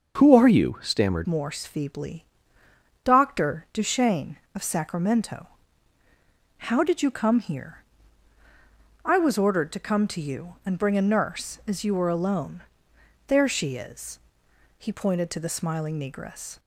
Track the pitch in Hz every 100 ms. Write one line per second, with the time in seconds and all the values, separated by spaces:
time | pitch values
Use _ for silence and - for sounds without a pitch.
0 | _ - 285 247 254 151 67 - - -
1 | 98 85 82 160 143 - - 160 143 147
2 | 139 160 _ _ _ _ _ _ _ _
3 | - 254 269 - 147 156 _ - 208 -
4 | 247 170 127 151 _ 196 - 175 156 175
5 | 185 233 - - - _ _ _ _ _
6 | _ _ _ _ _ _ - 240 330 349
7 | 285 - 220 240 - 139 - - _ _
8 | - _ _ _ - _ _ _ _ _
9 | 320 370 320 208 202 185 151 196 - 208
10 | 208 180 143 127 175 - - 180 208 202
11 | 196 214 139 - - - - 190 208 190
12 | 175 170 190 190 147 170 - _ _ _
13 | _ _ - 277 269 - 143 123 - -
14 | - - _ _ _ _ _ _ - -
15 | 202 180 170 165 165 - 170 160 156 156
16 | 139 - - - - -